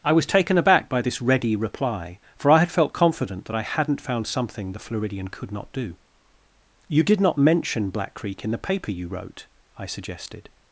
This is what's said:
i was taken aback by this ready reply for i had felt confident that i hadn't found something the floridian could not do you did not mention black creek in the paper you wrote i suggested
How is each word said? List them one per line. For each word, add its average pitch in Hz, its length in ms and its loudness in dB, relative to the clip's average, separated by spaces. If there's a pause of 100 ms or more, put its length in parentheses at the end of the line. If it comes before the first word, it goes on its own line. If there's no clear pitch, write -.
i 151 100 2
was 160 120 4
taken 190 320 2
aback 170 320 4
by 127 120 0
this 123 220 -2
ready 120 340 2
reply 101 640 -4 (180)
for 143 120 2
i 160 100 10
had 170 120 2
felt 156 220 2
confident 135 520 0
that - 100 -6
i 110 80 -2
hadn't 143 380 -2
found 120 280 -4
something 107 440 -4
the 90 60 -10
floridian 98 500 -6
could - 220 -12
not 104 220 -10
do 101 240 -8 (920)
you 156 140 2
did 185 180 4
not 196 160 2
mention 139 540 2
black 101 240 -6
creek - 300 -8
in 110 80 -2
the 110 60 -4
paper 190 340 -4
you 87 160 -6
wrote 92 400 -10 (280)
i 98 100 -12
suggested - 640 -12 (220)